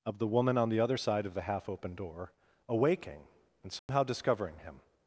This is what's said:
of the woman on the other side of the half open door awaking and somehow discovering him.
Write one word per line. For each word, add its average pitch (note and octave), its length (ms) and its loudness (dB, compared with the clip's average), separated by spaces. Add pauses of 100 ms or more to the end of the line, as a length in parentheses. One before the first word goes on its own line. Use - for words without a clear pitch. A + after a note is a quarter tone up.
of G#2 120 -4
the A2 100 0
woman B2 300 4
on A#2 120 4
the A2 100 2
other A#2+ 180 4
side G#2+ 300 0
of F#2+ 80 -6
the F#2 80 -4
half G2 280 -4
open F#2 260 -8
door F2 380 -10 (360)
awaking A#2+ 540 0 (420)
and - 80 -12
somehow C#3 320 0
discovering G#2+ 540 -2
him. D2+ 220 -18 (260)